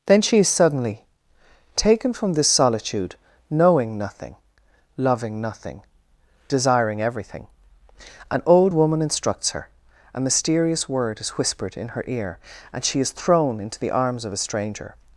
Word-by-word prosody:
Then 200 +2 +7
she 225 +1 +4
is 195 - +5
suddenly 130 - +2 0.7
taken 225 +4 +3
from 210 -5 -3
this 150 -2 +4
solitude, 110 - +2 0.3
knowing 155 -9 +3
nothing, 100 -1 -10 0.6
loving 120 -4 -1
nothing, 110 -2 -10 0.6
desiring 125 -6 +1
everything; 115 -3 -6 0.8
an - - -2
old 180 +2 +6
woman 155 0 +2
instructs 150 - -1
her, - - -11 0.4
a 125 - -8
mysterious 160 +5 +1
word 125 -5 -3
is - - -4
whispered - - -4
in - - -9
her - - -7
ear, 110 -8 -7 0.3
and - - -9
she 140 - +1
is 130 - 0
thrown 155 - +1
into 105 +2 -10
the - - -4
arms 125 -2 -2
of 110 - -8
a 100 - -8
stranger. 105 +3 -5
130 Hz, 145 wpm, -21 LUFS, 110-165 Hz, 0.8 s, Then